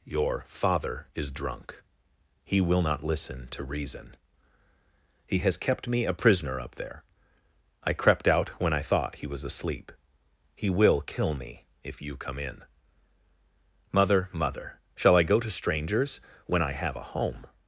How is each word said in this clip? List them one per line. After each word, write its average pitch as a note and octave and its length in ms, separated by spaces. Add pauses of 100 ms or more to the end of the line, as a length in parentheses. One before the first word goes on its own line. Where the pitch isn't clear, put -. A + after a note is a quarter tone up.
Your C#2+ 440
father C#2+ 640
is C#2+ 180
drunk. C2+ 520 (600)
He G2 160
will F2+ 220
not D2+ 240
listen C2 460
to - 160
reason. C2+ 500 (1120)
He F#2 120
has F#2 180
kept - 320
me A#2+ 160
a F2+ 80
prisoner D#2+ 480
up A#1+ 160
there. - 260 (800)
I D#2 100
crept - 340
out D#2+ 220 (120)
when E2+ 120
I D2 80
thought D2+ 360
he D2 100
was C#2+ 160
asleep. - 480 (640)
He G#2 140
will F2+ 320
kill E2+ 340
me, A#1 320 (160)
if C2+ 180
you C#2+ 160
come C2+ 220
in." B1 240 (1300)
Mother, G2 420
mother, D2+ 460 (160)
shall F#2 220
I E2+ 80
go G2+ 160
to A2+ 100
strangers F#2+ 720 (260)
when F2 160
I C#2+ 80
have C#2 240
a - 180
home? B1+ 340 (220)